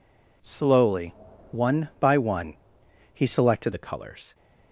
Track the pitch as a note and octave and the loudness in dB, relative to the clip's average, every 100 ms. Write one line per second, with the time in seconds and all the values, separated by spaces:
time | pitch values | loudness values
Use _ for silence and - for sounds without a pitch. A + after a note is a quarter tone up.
0 | _ _ _ _ - - C#3+ B2+ A#2 F#2 | _ _ _ _ -14 -2 4 4 4 0
1 | E2+ - - - - A#2 A#2+ D3+ D3+ _ | -6 -14 -20 -20 -14 -4 -2 -2 -4 _
2 | C3+ C#3+ A2+ F2+ D#2+ - _ _ _ _ | 2 2 0 -4 -6 -16 _ _ _ _
3 | _ _ C3 - B2 A2 A#2+ G2+ - - | _ _ 0 2 2 2 -4 -8 -12 -14
4 | - - - _ _ _ _ | -14 -18 -20 _ _ _ _